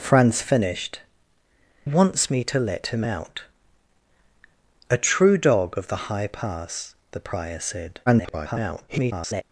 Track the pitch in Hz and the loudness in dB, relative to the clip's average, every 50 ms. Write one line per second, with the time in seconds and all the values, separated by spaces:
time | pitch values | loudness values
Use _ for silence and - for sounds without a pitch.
0 | - - 143 131 123 117 113 - - - 139 123 104 92 90 - - - - - | 4 6 6 6 6 6 4 0 -2 0 0 2 2 0 -2 -6 -8 -10 -12 -16
1 | - _ _ _ _ _ _ _ _ _ _ _ _ _ _ _ _ 143 143 170 | -20 _ _ _ _ _ _ _ _ _ _ _ _ _ _ _ _ 0 4 4
2 | 190 185 - - - - 139 131 120 - - 135 123 104 90 - - - - 113 | 4 4 4 -2 -2 0 0 -2 -2 0 0 0 0 0 -2 -4 -6 -4 -4 -2
3 | 110 117 104 82 85 - _ - - _ _ _ _ _ _ _ _ _ _ _ | -2 -2 -2 -4 -6 -10 _ -16 -18 _ _ _ _ _ _ _ _ _ _ _
4 | _ _ _ _ _ _ _ _ _ _ _ _ _ _ _ _ _ _ 123 - | _ _ _ _ _ _ _ _ _ _ _ _ _ _ _ _ _ _ -2 0
5 | - - - - 190 196 202 175 - 151 120 101 90 90 - 98 92 - 104 - | 0 -2 2 4 6 6 6 6 4 4 4 4 0 -2 -6 -8 -6 -6 -8 -8
6 | - - 110 101 104 104 - - - 107 87 82 85 - - - - - _ _ | -6 -6 -4 -4 -4 -6 -6 -8 -6 -6 -6 -8 -8 -10 -12 -12 -12 -14 _ _
7 | _ _ - 85 _ - - 92 82 85 85 82 - - - 90 85 85 - - | _ _ -14 -12 _ -8 -8 -6 -6 -8 -8 -8 -8 -8 -8 -8 -10 -10 -14 -2
8 | _ 123 120 113 - - - 80 76 - 117 120 110 90 85 - _ _ - 147 | _ 4 4 4 4 2 -8 -8 -6 -4 -4 -4 -4 -4 -6 -8 _ _ -2 -2
9 | 127 123 107 87 82 - 104 95 - _ | -2 0 -2 -4 -6 -4 -6 -6 -6 _